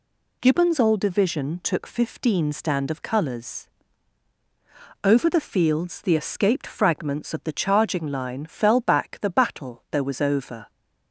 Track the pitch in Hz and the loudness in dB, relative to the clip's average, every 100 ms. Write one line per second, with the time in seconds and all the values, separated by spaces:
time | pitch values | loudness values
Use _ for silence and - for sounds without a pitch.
0 | _ _ _ _ 247 - 349 320 220 220 | _ _ _ _ 2 4 2 4 2 2
1 | 196 180 185 156 139 175 - 190 - - | 0 0 0 0 -4 -4 -4 -4 -4 -4
2 | 240 - 247 190 151 156 - 139 139 160 | -4 0 0 2 0 -2 -2 -2 -2 -6
3 | - 220 147 120 120 - - _ _ _ | -2 0 0 -6 -10 -16 -18 _ _ _
4 | _ _ _ _ _ _ _ - - - | _ _ _ _ _ _ _ -20 -20 -4
5 | 196 233 330 330 - 185 160 151 175 - | 4 4 4 0 0 0 2 0 -4 -6
6 | - 156 - - 196 254 - - 196 156 | 0 0 -2 0 0 0 -6 0 2 2
7 | 151 143 - 160 - - - 202 220 175 | -4 -4 -6 -6 -6 -6 0 0 0 -2
8 | 156 139 127 127 156 - 214 240 220 147 | -4 -6 -6 -8 -12 0 2 2 2 0
9 | - - 202 202 226 - 127 117 _ 147 | 0 -6 -2 0 0 -4 -12 -12 _ -2
10 | 139 131 143 143 - 117 113 _ _ _ | -2 -2 0 0 -4 -14 -14 _ _ _
11 | _ | _